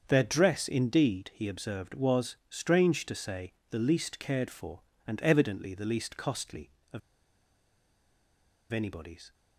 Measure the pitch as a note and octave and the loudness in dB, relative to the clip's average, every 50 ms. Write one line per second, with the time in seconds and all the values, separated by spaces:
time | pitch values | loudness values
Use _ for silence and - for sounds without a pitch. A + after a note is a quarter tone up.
0 | _ - C#3 C3 C3+ C3+ - D3 F#3 F#3 C#3+ - - - - C3 B2+ A#2 - D#3+ | _ 4 4 4 4 2 4 4 4 4 4 0 -6 -2 0 0 0 4 6 6
1 | D3+ B2 F#2+ F#2 F#2+ - - - A2 G2+ F#2 F#2 - A2 G2+ F#2+ F2+ - - C#3 | 6 6 2 -2 -8 -12 -8 -6 -6 -6 -6 -6 -6 -6 -6 -6 -8 -10 -6 -2
2 | C3 C3 B2+ B2+ A#2+ - - _ _ _ - - - - E3+ F3+ F3+ F3+ D#3 - | 2 2 2 2 0 -2 -10 _ _ _ -12 -8 0 2 4 6 6 4 4 0
3 | - - A2 - - - F#2+ F#2 F2+ F#2 _ _ _ _ - A2+ A2+ C3 E3 D#3+ | -4 -6 -8 -8 -6 -8 -8 -8 -10 -12 _ _ _ _ -4 0 2 2 2 2
4 | - - - - - - C#3 C3 B2 - - - - E2 E2 - _ _ _ _ | 0 -8 -10 -10 -6 -4 -2 -2 -2 -4 -8 -12 -12 -12 -12 -14 _ _ _ _
5 | _ - A2 G#2 - D#3+ D3+ D3 C#3+ A2+ G2 G2 - G2 F#2+ F#2 G#2 G#2+ A#2 A2+ | _ -8 -6 0 4 6 6 6 6 4 0 -6 -8 -10 -10 -6 -4 -4 -4 -4
6 | - - - - - D3 - - - - - D#2 C#2+ _ _ _ _ _ - A2+ | -4 -8 -12 -6 -6 -6 -6 -6 -10 -10 -12 -14 -14 _ _ _ _ _ -16 -16
7 | _ _ _ _ _ _ _ _ _ _ _ _ _ _ _ _ _ _ _ _ | _ _ _ _ _ _ _ _ _ _ _ _ _ _ _ _ _ _ _ _
8 | _ _ _ _ _ _ _ _ _ _ _ _ _ _ A#2 A2+ A2 G2 E2+ E2+ | _ _ _ _ _ _ _ _ _ _ _ _ _ _ -4 -4 -4 -4 -6 -10
9 | D#2 E2 E2 - - - _ _ _ _ _ | -12 -14 -16 -18 -20 -20 _ _ _ _ _